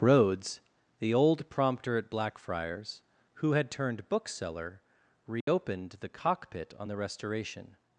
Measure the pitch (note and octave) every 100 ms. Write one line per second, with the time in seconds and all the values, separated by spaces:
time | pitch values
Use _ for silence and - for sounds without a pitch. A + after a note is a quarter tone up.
0 | A2+ C#3 G2+ F#2+ - - _ _ _ _
1 | A2 A#2+ D3+ D#3+ C#3 - C3+ B2 B2+ A#2
2 | G2+ A2 G#2+ - - E2+ E2 F2+ G#2+ -
3 | _ _ _ - D#3 D3 C3+ - C3+ A2
4 | - G#3+ - - F2+ E2 E2+ F#2+ _ _
5 | _ _ - A2+ - F3+ - F#2+ F#2 -
6 | F#2+ - D#3+ F3+ - F2+ D#2 - G#2 G2+
7 | G2+ - G#2 A2 G#2 G#2 G2 F#2+ _